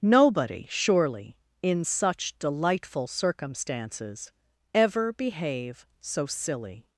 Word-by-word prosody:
Nobody, 255 +7 +6
surely, 135 - +2 0.2
in 180 -2 +1
such 185 +2 0
delightful 150 -3 -1
circumstances, 125 - -4 0.4
ever 225 +1 +4
behave 155 - -5
so 150 - -3
silly! 115 - -5
155 Hz, 85 wpm, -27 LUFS, 125-190 Hz, 0.4 s, Nobody